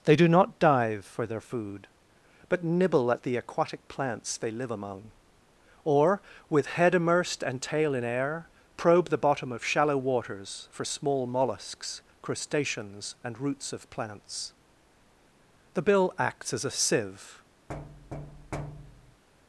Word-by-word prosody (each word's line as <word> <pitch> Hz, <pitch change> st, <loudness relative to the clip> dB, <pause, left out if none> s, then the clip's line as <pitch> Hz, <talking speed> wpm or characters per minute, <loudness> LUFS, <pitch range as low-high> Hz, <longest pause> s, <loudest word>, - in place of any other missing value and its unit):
They 150 Hz, -, +9 dB
do 170 Hz, +2 st, +8 dB
not 175 Hz, +4 st, +5 dB
dive 115 Hz, -, +4 dB
for 120 Hz, -, -6 dB
their 110 Hz, -1 st, -6 dB
food, 100 Hz, -5 st, -9 dB, 0.6 s
but 180 Hz, -1 st, 0 dB
nibble 165 Hz, -7 st, +3 dB
at 120 Hz, -, 0 dB
the 125 Hz, -3 st, -1 dB
aquatic 115 Hz, -, -5 dB
plants -, -, -4 dB
they 115 Hz, -, -5 dB
live 120 Hz, +3 st, -7 dB
among; 100 Hz, -1 st, -9 dB, 0.7 s
or, 155 Hz, +7 st, +4 dB, 0.3 s
with 145 Hz, -4 st, +3 dB
head 175 Hz, +2 st, +4 dB
immersed 170 Hz, 0 st, +2 dB
and 130 Hz, -1 st, -4 dB
tail 150 Hz, -1 st, 0 dB
in 125 Hz, -2 st, -2 dB
air, 135 Hz, +8 st, -3 dB, 0.3 s
"probe 175 Hz, -1 st, +5 dB
the 155 Hz, -, +2 dB
bottom 145 Hz, -3 st, +1 dB
of 115 Hz, -, -8 dB
shallow 150 Hz, -3 st, +3 dB
waters 120 Hz, -7 st, -4 dB
for -, -, -8 dB
small 140 Hz, -3 st, -1 dB
mollusks, 130 Hz, +2 st, -3 dB, 0.2 s
crustaceans, 115 Hz, -8 st, -4 dB
and 120 Hz, -2 st, -9 dB
roots 140 Hz, +1 st, -5 dB
of -, -, -11 dB
plants." -, -, -8 dB, 1.2 s
The -, -, -1 dB
bill 195 Hz, -3 st, +4 dB
acts -, -, -2 dB
as -, -, -3 dB
a -, -, -3 dB
sieve. 100 Hz, 0 st, 0 dB
135 Hz, 135 wpm, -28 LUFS, 115-165 Hz, 1.2 s, They